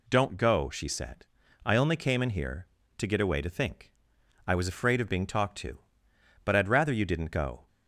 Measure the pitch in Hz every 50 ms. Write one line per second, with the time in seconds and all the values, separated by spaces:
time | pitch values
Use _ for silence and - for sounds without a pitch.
0 | _ - - 127 135 - - 90 117 117 110 82 69 67 - - 78 71 - -
1 | - 60 62 _ - _ _ _ _ _ _ _ - - 107 120 139 156 165 156
2 | - 143 127 123 127 127 101 87 69 64 65 80 90 _ _ _ _ _ _ -
3 | - 95 107 98 104 92 80 71 73 87 - - 139 104 - _ - _ _ _
4 | _ _ _ _ _ _ _ _ - - 90 90 90 92 - - - 123 123 123
5 | 117 98 98 90 95 - - 110 101 101 - - - 64 64 - _ _ _ _
6 | _ _ _ _ _ _ _ _ _ 101 98 101 95 95 117 139 160 147 127 107
7 | 104 85 87 78 82 78 - 82 76 65 60 - _ _ _ _ _